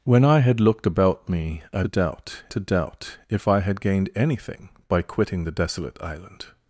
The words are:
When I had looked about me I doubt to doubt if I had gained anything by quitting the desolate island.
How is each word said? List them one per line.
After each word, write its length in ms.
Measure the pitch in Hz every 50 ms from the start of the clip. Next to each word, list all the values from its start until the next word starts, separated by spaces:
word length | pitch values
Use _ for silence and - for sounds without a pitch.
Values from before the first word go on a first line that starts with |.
| _
When 220 | 131 123 120 135
I 140 | 143 151 156
had 200 | 127 123 123 113
looked 280 | 107 110 110 - -
about 420 | 92 82 - 95 95 - - _ -
me 320 | 92 82 80 80 80 80 - -
I 120 | - 95 92
doubt 600 | 98 - 101 90 76 - - _ - - - - _
to 100 | - -
doubt 600 | 95 - 101 90 76 - - _ - - - - _ _
if 160 | 110 98 -
I 140 | 104 98 101
had 200 | 92 101 98 98
gained 300 | - 101 98 98 95 95 -
anything 540 | 104 123 160 139 - - - - - - - _ _ _ _
by 140 | 95 87
quitting 420 | 85 - - - 104 - 101 90 82
the 80 | 80
desolate 500 | 78 - 85 85 - - 80 62 - -
island. 440 | - 82 78 73 92 - - _ - - _ _ _